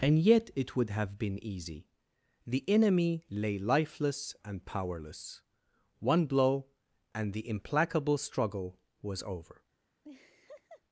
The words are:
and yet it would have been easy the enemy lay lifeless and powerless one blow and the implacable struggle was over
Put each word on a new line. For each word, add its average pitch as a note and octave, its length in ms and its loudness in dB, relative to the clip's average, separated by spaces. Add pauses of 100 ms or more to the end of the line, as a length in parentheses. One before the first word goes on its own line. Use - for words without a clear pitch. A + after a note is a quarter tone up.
and D3 160 6
yet A3+ 380 6
it C3 200 -4
would A#2+ 140 2
have G2+ 300 -4
been G2+ 240 -2
easy F2 420 -8 (640)
the B2 200 -2
enemy F3+ 600 4
lay G#2 300 -2
lifeless C#3+ 760 -2 (120)
and G2 180 -8
powerless F2 800 -8 (580)
one D#3 240 4
blow C3+ 440 2 (460)
and G#2+ 200 -4
the A2 120 -4
implacable D3 720 0
struggle G2+ 600 -4 (240)
was G2 200 -6
over F#2 400 -10 (1300)